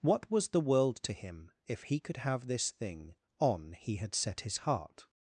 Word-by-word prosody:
What 160 +7 +3
was 215 -3 +4
the 175 - +5
world 135 -4 +5
to - - -1
him 85 -4 -13 0.2
if - - -5
he 145 - 0
could 170 +2 -7
have 130 -1 -1
this 125 -2 +1
thing 85 -6 -9 0.2
on 80 +1 +2
he 105 +5 -5
had 105 -2 -5
set 105 +1 +1
his 105 -3 -2
heart? - - -2
110 Hz, 205 wpm, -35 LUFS, 90-135 Hz, 0.2 s, the